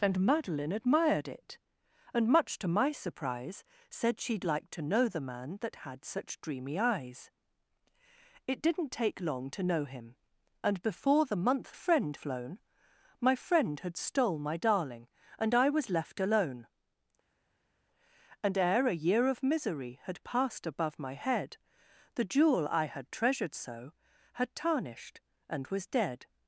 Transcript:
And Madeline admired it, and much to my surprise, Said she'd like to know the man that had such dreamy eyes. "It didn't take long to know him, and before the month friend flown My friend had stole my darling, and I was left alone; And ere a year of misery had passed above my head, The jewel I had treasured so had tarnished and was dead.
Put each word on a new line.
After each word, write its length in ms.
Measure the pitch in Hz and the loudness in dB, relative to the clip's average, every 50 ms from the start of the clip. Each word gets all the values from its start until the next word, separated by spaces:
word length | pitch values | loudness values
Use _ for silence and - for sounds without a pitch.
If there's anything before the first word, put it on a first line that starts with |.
And 180 | 202 196 180 185 | 2 2 2 4
Madeline 520 | 185 214 285 320 - - 160 143 147 151 | 4 4 2 2 0 -2 -2 -2 -2 -2
admired 560 | 185 214 - 247 269 320 330 311 208 151 - | -4 0 2 4 4 4 4 4 2 2 0
it, 320 | 143 127 - _ - - - _ _ _ _ _ _ _ _ _ - | -4 -10 -12 _ -20 -20 -20 _ _ _ _ _ _ _ _ _ -2
and 160 | - 233 226 | 0 2 4
much 300 | 220 262 330 - - - | 6 6 4 4 2 -6
to 100 | - - | -4 -2
my 240 | 170 170 196 247 294 | 0 2 2 2 2
surprise, 720 | 294 - - 160 - - 143 131 123 123 123 151 202 - - _ _ _ _ _ | 0 -4 -6 -8 -6 -4 -4 -4 -4 -4 -6 -10 -10 -12 -16 _ _ _ _ _
Said 280 | - - - 233 233 - | -6 -2 0 0 0 -2
she'd 240 | - - 226 190 - | -4 -4 -4 -2 0
like 280 | 175 151 - - _ | 0 0 0 -2 _
to 100 | - - | -8 -6
know 260 | 151 147 190 233 254 | -2 0 2 2 2
the 140 | 226 - 160 | 2 0 -4
man 360 | 135 131 123 123 127 139 190 202 | -4 -4 -6 -6 -8 -8 -6 -6
that 240 | - - - - - | -6 -8 -8 -10 -12
had 180 | 139 131 - - | -12 -12 -12 -14
such 380 | - - - - - - _ | -8 -8 -8 -8 -8 -14 _
dreamy 380 | - 160 143 127 127 135 147 180 | -6 -6 -6 -6 -4 -4 -2 0
eyes. 500 | 226 247 220 160 131 123 127 - - - _ _ _ _ _ _ _ _ _ _ _ _ _ _ _ _ _ _ - - _ - _ | 0 0 0 -2 -4 -10 -14 -16 -20 -20 _ _ _ _ _ _ _ _ _ _ _ _ _ _ _ _ _ _ -20 -20 _ -12 _
"It 160 | - 262 165 - | -6 -6 0 0
didn't 280 | 320 320 - 320 254 | 0 0 0 -4 -6
take 300 | - - 233 220 - - | -2 -2 -2 -2 -2 -2
long 300 | 185 165 135 127 127 139 | -2 -2 -2 -2 -4 -6
to 100 | - - | -4 -2
know 240 | 185 180 175 160 143 | 0 2 2 2 0
him, 300 | 127 135 127 117 117 123 _ _ _ _ _ _ _ _ _ - | -2 -6 -12 -12 -14 -18 _ _ _ _ _ _ _ _ _ 0
and 180 | 202 202 175 | 0 0 0
before 460 | - 226 180 - - 277 285 302 302 | -2 -4 -4 0 2 4 4 4 4
the 80 | 254 208 | 2 0
month 380 | 175 175 240 277 254 - - | 0 2 2 0 0 -2 -10
friend 460 | - - - - 339 285 208 151 143 | -18 -6 2 2 4 4 4 0 -4
flown 460 | - - 147 131 127 123 127 180 - _ _ _ _ _ _ _ _ _ _ _ _ | -4 -4 -4 -4 -4 -4 -6 -10 -12 _ _ _ _ _ _ _ _ _ _ _ _
My 140 | 240 254 262 | 2 2 2
friend 460 | - - - 349 330 262 170 147 143 | 2 0 2 2 4 4 2 -2 -4
had 180 | - 180 170 | -6 -8 -8
stole 400 | - - - _ 277 254 208 165 | -6 -10 -2 _ 2 2 2 0
my 180 | 147 147 147 160 | -2 -2 -4 -4
darling, 520 | 170 214 226 208 190 156 135 120 117 120 _ _ _ _ - - - | 0 2 2 2 2 0 -4 -8 -12 -14 _ _ _ _ -20 -6 -2
and 160 | 220 220 240 | 0 2 4
I 120 | 240 262 | 4 4
was 220 | 285 277 311 262 - | 4 2 0 0 2
left 300 | 185 165 160 - - - | 0 0 0 -2 -4 -2
alone; 480 | 190 202 220 220 180 143 127 123 117 _ _ _ _ _ _ _ _ _ _ _ _ _ _ _ _ _ _ _ _ _ _ _ _ _ _ _ _ _ _ _ _ _ - _ | 0 2 2 2 2 0 -4 -8 -12 _ _ _ _ _ _ _ _ _ _ _ _ _ _ _ _ _ _ _ _ _ _ _ _ _ _ _ _ _ _ _ _ _ -12 _
And 160 | - 196 185 190 | -2 0 2 4
ere 300 | 180 175 185 233 277 254 | 4 4 4 4 4 2
a 120 | 180 160 | 0 2
year 280 | 147 170 202 233 247 262 | 2 2 4 4 4 2
of 160 | 262 - - | 2 0 0
misery 560 | 262 311 320 - 214 165 143 131 123 123 - | 0 0 2 0 -2 -2 -2 -6 -8 -10 -10
had 220 | - - 175 - _ | -8 -10 -10 -8 _
passed 420 | - - 240 269 247 - - - | -2 0 0 0 0 -2 -6 -6
above 320 | 165 147 - 165 156 - - | -6 -4 -2 -4 -4 -2 -6
my 160 | 147 131 135 | -8 -8 -6
head, 440 | - - 262 254 202 139 - - _ _ _ _ _ _ _ _ _ _ _ _ | -4 -2 -2 0 0 -2 -6 -10 _ _ _ _ _ _ _ _ _ _ _ _
The 80 | - 233 | -4 -4
jewel 420 | 180 - 269 320 320 269 185 151 | 0 4 4 4 6 4 4 2
I 200 | - - 165 156 | 2 0 0 0
had 260 | 143 - 143 127 _ | -2 -4 -10 -10 _
treasured 420 | - - 226 254 269 - 214 160 - | -4 0 0 0 0 0 -4 -6 -6
so 380 | - - - 117 117 123 147 _ _ _ _ _ _ _ _ | -10 -10 -10 -10 -12 -12 -16 _ _ _ _ _ _ _ _
had 200 | _ - 247 - _ | _ -4 -4 -4 _
tarnished 640 | - - 339 320 262 180 127 113 - - - _ - _ _ _ _ _ - | -4 -2 0 0 0 -2 -6 -10 -12 -16 -18 _ -20 _ _ _ _ _ -6
and 200 | 170 139 135 - | -6 -6 -4 -2
was 180 | 190 196 185 | -4 -4 -4
dead. 400 | _ - 254 202 143 123 - - _ _ _ _ | _ 0 0 0 0 -2 -8 -12 _ _ _ _